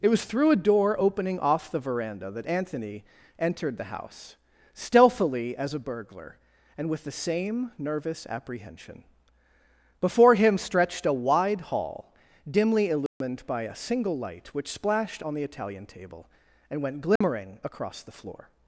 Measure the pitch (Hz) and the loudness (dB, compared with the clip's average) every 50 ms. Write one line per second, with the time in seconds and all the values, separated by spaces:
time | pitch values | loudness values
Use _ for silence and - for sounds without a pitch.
0 | - 214 233 214 - - - 240 294 320 302 196 156 208 208 208 196 202 214 - | 6 4 4 4 0 -2 0 2 4 4 4 4 4 4 4 4 4 2 2 2
1 | 190 196 196 - 185 190 185 180 - 143 151 165 - - - 151 127 135 123 120 | 2 2 2 0 -2 -2 -2 0 2 2 2 2 0 -6 -6 -4 -2 -2 -2 -2
2 | 113 110 104 95 95 98 101 117 107 - 170 185 190 175 - 131 110 104 104 104 | -2 -4 -6 -8 -10 -8 -8 -8 -4 -2 -2 -2 -2 -4 -6 -8 -6 -8 -10 -12
3 | - _ _ - - _ _ - 165 170 170 - 175 143 120 98 104 95 101 - | -14 _ _ -20 -20 _ _ -4 -2 -2 -2 -2 -4 -6 -4 -6 -8 -8 -8 -10
4 | - - - - - - - _ _ _ _ _ _ _ _ - - - - 233 | -10 -12 -16 -20 -20 -20 -20 _ _ _ _ _ _ _ _ -16 -8 4 8 8
5 | 247 240 247 - 196 147 127 123 117 120 123 127 135 139 143 147 113 131 120 117 | 8 8 6 2 0 0 0 -2 -4 -4 -4 -4 -6 -4 -4 -6 -6 -6 -8 -8
6 | 104 92 101 90 80 - - _ _ _ _ _ _ _ _ - 156 165 156 156 | -10 -14 -16 -16 -16 -16 -18 _ _ _ _ _ _ _ _ -6 -4 -4 -4 -4
7 | - 147 - - - 175 165 175 185 202 220 240 254 233 _ - 143 147 151 151 | -6 -10 -10 -6 -6 -4 -4 -2 -4 -4 -4 -4 -6 -6 _ -8 -6 -4 -4 -4
8 | 147 160 160 - - - 113 117 _ - 120 117 95 92 80 - - - - - | -4 -6 -8 -8 -8 -8 -8 -8 _ -8 -10 -10 -10 -14 -18 -18 -18 -18 -18 -18
9 | - _ _ _ _ _ _ _ _ _ _ _ _ _ _ _ _ _ _ _ | -20 _ _ _ _ _ _ _ _ _ _ _ _ _ _ _ _ _ _ _
10 | - 180 - 233 233 247 240 190 214 220 202 185 - - - 180 175 175 - - | -2 0 8 8 10 10 10 8 6 4 4 2 -4 0 2 2 2 2 -2 -2
11 | - 165 143 127 120 131 143 170 185 202 208 185 160 - 139 110 85 73 - - | 0 0 0 2 2 4 4 4 4 0 -2 -4 -4 -4 -4 -4 -4 -4 -8 -12
12 | - _ _ _ _ _ _ _ _ 147 135 208 214 226 220 214 208 180 156 147 | -16 _ _ _ _ _ _ _ _ 0 2 2 4 4 4 2 2 2 0 0
13 | 139 - _ _ 131 127 127 123 - - 131 117 113 107 - - - - 233 254 | -2 -4 _ _ -6 -6 -6 -8 -6 -6 -4 -4 -4 -6 -10 -12 -6 -4 -2 -2
14 | 226 196 165 131 117 95 85 87 _ - - 143 143 - - - - 208 208 220 | 0 -2 -2 -4 -6 -8 -10 -12 _ -8 -8 -8 -8 -8 -12 -6 -2 0 0 0
15 | 220 185 - - 165 156 147 147 143 139 - - 107 101 101 95 101 - - 90 | -2 -4 -8 -8 -8 -6 -4 -4 -6 -6 -8 -8 -8 -8 -8 -10 -14 -16 -16 -18
16 | 95 90 87 82 - _ _ _ _ _ _ _ _ _ 143 151 143 135 135 147 | -16 -16 -16 -18 -18 _ _ _ _ _ _ _ _ _ -6 -4 -4 -6 -6 -6
17 | 139 165 208 - 208 175 123 107 95 95 95 - - 147 - - 123 92 - - | 0 0 2 2 2 0 0 -2 -8 -12 -16 -12 -12 -12 -8 -8 -10 -8 -8 -14
18 | - - - - - 95 - - - _ _ _ _ | -18 -20 -20 -16 -14 -14 -14 -14 -20 _ _ _ _